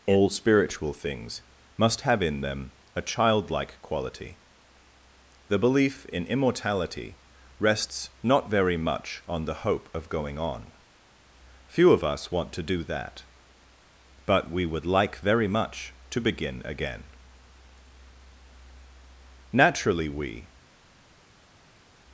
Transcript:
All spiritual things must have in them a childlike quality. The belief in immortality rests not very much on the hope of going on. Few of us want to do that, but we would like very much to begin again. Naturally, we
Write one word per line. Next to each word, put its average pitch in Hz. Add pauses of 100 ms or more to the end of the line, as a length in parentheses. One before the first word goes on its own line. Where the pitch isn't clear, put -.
All 98
spiritual 90
things 60 (340)
must 113
have 117
in 73
them 69 (240)
a 87
childlike 85
quality. - (1080)
The 101
belief 135
in 87
immortality 104 (420)
rests - (140)
not 131
very 92
much 80
on 85
the 76
hope 98
of 80
going 73
on. 69 (1000)
Few 170
of 87
us 73
want 85
to 90
do 85
that, 69 (1000)
but 98
we 87
would 80
like 95
very 110
much - (140)
to -
begin 82
again. 69 (2500)
Naturally, 107
we 71 (1600)